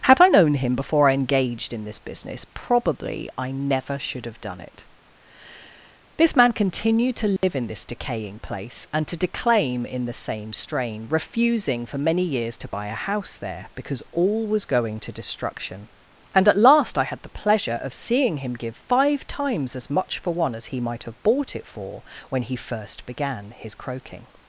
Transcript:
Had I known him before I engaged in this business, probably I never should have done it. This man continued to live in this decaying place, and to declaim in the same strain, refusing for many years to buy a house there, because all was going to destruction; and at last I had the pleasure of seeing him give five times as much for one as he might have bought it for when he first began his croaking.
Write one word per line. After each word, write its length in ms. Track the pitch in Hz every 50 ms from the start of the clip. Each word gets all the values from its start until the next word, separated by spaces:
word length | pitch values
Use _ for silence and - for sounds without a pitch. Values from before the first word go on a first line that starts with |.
| -
Had 140 | - 262 -
I 100 | 349
known 260 | 381 330 220 170 151 147
him 220 | 135 135 123 127
before 340 | 120 135 - 160 147 143 139
I 40 | 135
engaged 600 | 139 135 127 143 135 131 123 120 110 - - 120
in 100 | 110 107
this 160 | 107 107 -
business, 460 | - - - - - - - - - - _
probably 760 | - - - 240 240 - 170 139 - - 113 110 110 113 - -
I 140 | - 127 131
never 480 | 135 135 139 139 139 131 - - 139 139
should 260 | - - - 127 113
have 140 | 120 110 -
done 220 | - 101 90 92
it. 240 | - - - - - - - - _ _ _ _ - - - - - - - - - - - - - - - _ _ _ -
This 220 | - 320 320 -
man 160 | 269 240 247 226
continued 640 | - 208 190 - - - 220 226 226 240 254 247
to 100 | - 220
live 260 | 208 196 - - 185 -
in 140 | 135 120
this 160 | 104 107 - -
decaying 560 | - 120 - - - 123 113 110 98 101 -
place, 480 | - - 113 98 98 120 - - - - -
and 120 | 156 151
to 100 | - -
declaim 680 | 160 185 175 - - - 233 233 214 160 127 127 123 -
in 200 | - - 127 123
the 80 | 120 127
same 400 | - - - 113 110 107 110 107
strain, 520 | - - - 156 139 127 117 107 107 113 113
refusing 760 | 156 156 - - - 233 233 233 233 226 - - 123 120 120
for 120 | - -
many 260 | 139 143 165 165 180 185
years 320 | 175 143 120 117 117 117
to 120 | - - -
buy 180 | - 101 104
a 60 | 104 107
house 420 | - - - 202 214 196 - -
there, 320 | - 117 98 85 90 92 - -
because 280 | - - - 143 120 - - -
all 340 | 175 175 202 214 220 226
was 160 | 208 214 214 -
going 380 | - 139 123 117 110 107 110
to 100 | - -
destruction; 760 | 107 117 110 - - - 127 110 - - - - 104 98 104 - - - _ _ - - - - -
and 140 | 190 185
at 100 | 202 160
last 400 | 196 214 254 294 311 233 - -
I 60 | 147 131
had 180 | - 135 -
the 140 | - - -
pleasure 460 | - - 208 214 202 - - 117 120 -
of 100 | 135 -
seeing 440 | - - - 233 269 285 220 160
him 160 | 139 135 123 123
give 280 | - 120 113 113 -
five 460 | - - 254 254 277 294 294 277 -
times 480 | - - - 285 285 247 160 139 123 -
as 140 | 175 - -
much 300 | 143 175 - - - -
for 140 | - 175 165
one 220 | 175 165 135 117
as 120 | 113 -
he 120 | - - 127
might 240 | 120 117 120 117 -
have 180 | 117 113 _ _
bought 340 | 208 247 285 277 - -
it 100 | - -
for 360 | - - 110 98 95 98 107 - - - - - -
when 140 | 131 131 120
he 120 | 110 131
first 500 | 120 - - 123 110 104 - - - -
began 480 | - 123 - 143 139 127 104 101 104 -
his 220 | - - 226 -
croaking. 520 | - - 185 127 131 - - - - 120 - _ - _